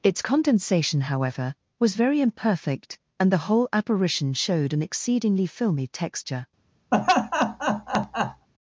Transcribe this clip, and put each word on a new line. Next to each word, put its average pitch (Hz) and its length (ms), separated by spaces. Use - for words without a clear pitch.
Its 190 200
condensation, 208 800
however, 131 540
was 208 160
very 254 260
imperfect, 214 800
and 190 140
the 170 160
whole 226 240
apparition 185 640
showed 151 400
an 151 80
exceedingly 208 640
filmy 160 400
texture. - 600